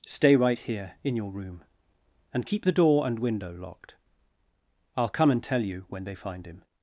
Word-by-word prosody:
"Stay 140 Hz, -1 st, +6 dB
right 125 Hz, -2 st, +3 dB
here 105 Hz, -6 st, -7 dB
in 135 Hz, -4 st, -2 dB
your 100 Hz, -3 st, -5 dB
room, 95 Hz, -5 st, -11 dB, 0.7 s
and 125 Hz, -, -3 dB
keep 210 Hz, -2 st, -4 dB
the 185 Hz, -, +4 dB
door 155 Hz, -5 st, +5 dB
and 115 Hz, -3 st, -3 dB
window 105 Hz, -7 st, -3 dB
locked. 90 Hz, 0 st, -15 dB, 1.0 s
I'll 120 Hz, -2 st, +1 dB
come 155 Hz, +7 st, +4 dB
and 120 Hz, -3 st, +1 dB
tell 125 Hz, -3 st, -1 dB
you 95 Hz, -2 st, -7 dB
when 95 Hz, -1 st, -9 dB
they 100 Hz, 0 st, -9 dB
find 90 Hz, -2 st, -10 dB
him." 85 Hz, +2 st, -17 dB
110 Hz, 195 wpm, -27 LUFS, 95-130 Hz, 1.0 s, Stay